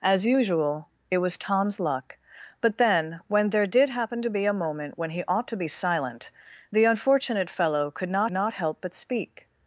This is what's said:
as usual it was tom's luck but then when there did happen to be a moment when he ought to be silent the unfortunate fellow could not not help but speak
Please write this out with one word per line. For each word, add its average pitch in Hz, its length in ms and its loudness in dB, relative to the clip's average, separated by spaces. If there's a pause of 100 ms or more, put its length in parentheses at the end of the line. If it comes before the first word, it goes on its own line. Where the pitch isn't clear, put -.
as 190 220 4
usual 165 600 2 (240)
it 185 80 2
was 180 180 0
tom's 196 420 -2
luck 143 380 -4 (420)
but 220 200 0
then 165 480 2
when 208 240 2
there 208 160 2
did 262 240 4
happen 240 320 -4
to 233 80 -2
be 202 140 0
a 208 80 2
moment 151 440 -4
when 165 140 -4
he 170 160 -4
ought 226 220 0
to 226 60 -4
be 180 120 -2
silent 147 640 -2 (400)
the 220 140 4
unfortunate 226 680 2
fellow 147 400 0
could 180 180 -6
not 202 220 0
not 196 220 -2
help 160 280 -4
but 180 140 -8
speak - 540 -8 (180)